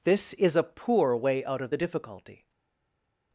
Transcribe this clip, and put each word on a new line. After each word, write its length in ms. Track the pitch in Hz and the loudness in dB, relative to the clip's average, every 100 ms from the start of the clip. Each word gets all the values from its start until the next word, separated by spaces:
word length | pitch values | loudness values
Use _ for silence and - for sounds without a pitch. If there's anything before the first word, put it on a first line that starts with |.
This 300 | - 202 - | 2 2 2
is 220 | - 180 | 2 2
a 80 | 165 | 2
poor 520 | 160 - - 226 139 | -2 -8 0 2 2
way 300 | 120 135 131 | 2 0 -2
out 160 | 135 131 | -4 -6
of 120 | 127 | -4
the 60 | |
difficulty. 720 | 143 170 160 120 95 - 101 _ _ _ _ _ _ _ _ _ | -4 -2 -4 -8 -18 -18 -20 _ _ _ _ _ _ _ _ _